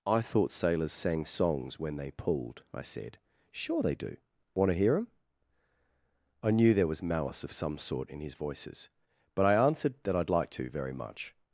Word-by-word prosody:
"I 110 +1 +4
thought 115 - +1
sailors 85 -3 +2
sang 80 -2 +1
songs 75 -6 0
when 75 -1 -4
they 70 -1 -7
pulled," - - -4
I - - -8
said. - - -5 0.3
"Sure - - -1
they - - +1
do. - - -9 0.4
Want 95 0 +4
to 90 - +1
hear 100 +3 +5
'em?" 225 +5 -2 1.4
I 110 - +3
knew 115 0 +7
there 100 - +4
was 80 +2 -3
malice 80 -6 -1
of - - -9
some 75 0 -1
sort 65 - -2
in 75 - -11
his 75 -2 -8
voices, 75 -1 -4 0.5
but 95 0 +4
I 100 +1 +7
answered 145 +4 +4
that 95 -2 0
I'd 85 -1 0
like 85 -2 +2
to 65 - -5
very 65 0 -5
much. 65 0 -9
80 Hz, 195 wpm, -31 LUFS, 75-100 Hz, 1.4 s, knew